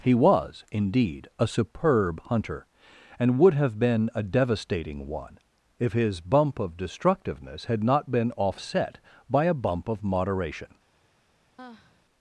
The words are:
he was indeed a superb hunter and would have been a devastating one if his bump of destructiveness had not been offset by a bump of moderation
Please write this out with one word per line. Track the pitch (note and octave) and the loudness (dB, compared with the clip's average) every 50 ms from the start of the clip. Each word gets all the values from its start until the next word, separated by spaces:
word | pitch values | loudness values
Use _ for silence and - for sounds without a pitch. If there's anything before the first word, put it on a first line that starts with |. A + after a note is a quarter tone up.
| - | 4
he | B2+ B2+ | 4 4
was | A#2 C3+ F#3 F#3 G2 C#2 - - - - _ | 6 6 4 4 2 0 -6 -14 -20 -18 _
indeed | - G#2 G#2 G2 F#2 B2+ A#2+ F2+ C#2+ C2+ - - _ | -4 -2 -2 0 2 2 2 0 -2 -8 -14 -18 _
a | - A#2 | -2 -2
superb | - - - A2 - _ - - D#3+ C3+ A2 G2 F2 E2 E2 | 0 0 -2 -4 -4 _ -2 0 2 2 4 2 0 -4 -8
hunter | - - A#2+ A2+ G2 - E2 C2+ - _ _ _ _ - - - - - - - | -6 -4 -2 -2 -2 -4 -10 -12 -12 _ _ _ _ -20 -20 -20 -20 -20 -6 0
and | B2 B2 B2 | 0 2 4
would | B2+ E3+ F#3+ D#3 | 6 6 6 6
have | C#3 D3 C3 G#2+ | 4 0 0 0
been | G#2 A#2+ B2 A#2+ A2 A2 A2+ - | 0 0 2 2 2 0 0 -2
a | A2 G#2+ | -4 -4
devastating | F#2+ F2 B2+ C3+ B2 A2 - - - G#2 E2+ D2+ D2+ D2 C#2+ C#2 | 0 0 0 2 2 0 -4 -2 -4 -4 -4 -4 -6 -8 -10 -8
one | C#2+ D2+ C#2+ B1 - - - _ _ _ _ _ _ _ | -8 -8 -10 -10 -12 -20 -20 _ _ _ _ _ _ _
if | _ A#2+ A#2 - | _ -4 -2 0
his | A#2 A#2 G#2+ G2 E2+ | 2 0 0 0 -4
bump | E2 F2+ C3+ C#3+ D3+ C#3+ - - | -2 2 4 4 4 2 0 -4
of | G#2+ F2 E2 | -6 -6 -6
destructiveness | F#2 F#2 F2 - - - F3 F#3+ - _ - D#2 C#2+ C#2 C2 C#2 - - | -8 -8 -8 -8 0 0 0 0 0 _ -8 -8 -8 -12 -14 -14 -12 -4
had | - A#2 G#2+ G#2+ | -4 -2 0 2
not | A#2 C3 D3 - - | 2 2 0 0 0
been | B2 A#2+ A2+ A#2+ - | -2 0 0 -2 -2
offset | - G2+ G2 F#2 - - - - F#3 - - - - _ - - - _ - | 0 0 0 0 -4 -12 -4 -2 -2 -2 -2 -6 -18 _ -20 -20 -20 _ 0
by | A#2 C#3 D#3 | 2 2 4
a | F3 F3 | 2 0
bump | C3+ G#2+ G2 F2 F2 - | 0 0 -2 -2 -2 -2
of | - A2+ G2 G#2 | -4 -6 -4 -2
moderation | G2 F#2+ F2+ F#2 G2 G2 F#2+ F2+ D#2 - - - - - _ _ _ _ _ _ _ _ _ _ _ _ _ _ _ _ - B3+ B3 A#3 - _ _ _ _ _ _ _ _ | 0 0 0 0 0 0 -2 -2 -4 -6 -10 -14 -16 -20 _ _ _ _ _ _ _ _ _ _ _ _ _ _ _ _ -20 -20 -20 -20 -20 _ _ _ _ _ _ _ _